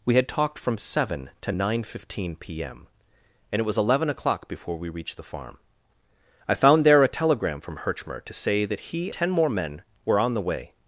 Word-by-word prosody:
We 120 +1 +2
had 130 0 +5
talked 150 0 -1
from 115 -4 -3
seven 65 -9 0
to - - -3
nine 100 +4 -1
fifteen 90 -5 -7
P 80 -1 -8
M, - - -13 0.6
and 105 - 0
it 115 - 0
was 105 +1 0
eleven 135 +9 +3
o'clock 140 - -2
before 85 -1 -7
we 85 +1 -8
reached 85 0 -8
the - - -13
farm. - - -12 0.9
I - - +4
found 150 +3 +7
there 145 -2 +9
a 130 - +5
telegram 140 - 0
from - - -11
Herchmer - - -6
to - - -12
say 105 0 +2
that 105 - -6
he 170 +2 -3
ten 175 +1 -1
more 165 -4 +3
men 85 -7 -4 0.2
were 100 - +3
on 120 +2 +1
the 105 - -1
way. - - -5
110 Hz, 210 wpm, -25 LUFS, 90-145 Hz, 0.9 s, there